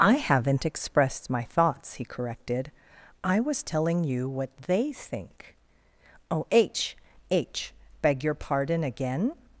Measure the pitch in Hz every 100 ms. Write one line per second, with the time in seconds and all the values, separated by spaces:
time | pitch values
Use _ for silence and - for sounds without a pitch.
0 | 180 277 - 131 123 139 160 - - -
1 | 135 - - 127 113 - 165 - - -
2 | 120 - 120 113 - 123 131 _ _ -
3 | - _ 185 196 269 285 - 156 165 175
4 | 160 127 131 131 135 - 131 185 294 269
5 | - 233 87 _ - _ _ _ _ _
6 | - - _ 160 - 233 - - - -
7 | - - - 185 - - - - - -
8 | 151 135 151 147 - 139 139 165 147 -
9 | 127 135 233 330 - -